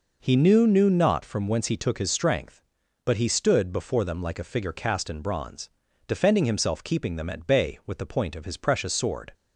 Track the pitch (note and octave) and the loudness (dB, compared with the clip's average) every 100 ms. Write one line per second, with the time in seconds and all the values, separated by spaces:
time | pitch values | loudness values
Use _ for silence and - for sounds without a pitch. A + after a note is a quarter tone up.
0 | _ _ - B2+ E3+ A3 A#3 G3 G3+ F3+ | _ _ 2 4 6 6 6 6 4 4
1 | D#3 D#2 - A2 G2+ A2+ - A2+ - - | 4 2 -2 -6 -2 -2 -2 -2 -2 -2
2 | F#2+ - E3+ E2+ - _ _ _ _ _ | -2 0 0 0 -6 _ _ _ _ _
3 | - G#2+ A#2 - G#3+ D#3 F#2 F#2 - B2 | -2 0 0 0 2 2 2 -4 -2 0
4 | F2+ E2+ E2+ - E2 B2 F2+ - A#2 F#2+ | 0 -2 -4 -6 -6 -6 -6 -4 -4 -4
5 | - D#2 E2 F2 A#1+ - - _ _ _ | -4 -6 -4 -6 -8 -14 -18 _ _ _
6 | - G#2+ F#3+ G#3+ B2 G#2 G2 D#2 - E3 | -8 0 2 4 2 0 -2 -4 -4 -4
7 | G#2+ E2 E2 E2 D#2+ C3+ D#2 - - - | -2 -6 -6 -8 0 2 2 -6 -10 -8
8 | F2+ - F2+ D#2+ E2 D#2+ - C3 F#2 - | -4 -4 -4 -6 -10 -4 -2 -2 -2 -4
9 | A#2 C2+ - - _ | -4 -4 -12 -20 _